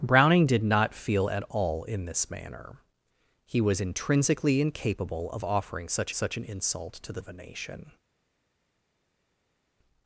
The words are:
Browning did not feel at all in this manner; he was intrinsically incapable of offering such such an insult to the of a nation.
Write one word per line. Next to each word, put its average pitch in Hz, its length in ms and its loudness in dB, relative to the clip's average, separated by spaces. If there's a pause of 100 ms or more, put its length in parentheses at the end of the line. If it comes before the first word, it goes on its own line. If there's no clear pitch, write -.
Browning 143 460 8
did 117 160 4
not 107 320 4
feel 101 340 0
at 98 200 -4
all 85 340 -2
in 101 220 -6
this - 260 -4
manner; 85 460 -12 (680)
he 123 160 0
was 101 180 2
intrinsically 139 840 2
incapable 95 680 -2
of 107 120 -6
offering 90 460 -4
such - 240 -2
such - 240 -4
an 117 80 -6
insult 90 500 -6
to - 180 -14
the 90 100 -8
of 92 100 -10
a 95 60 -14
nation. - 580 -14 (2250)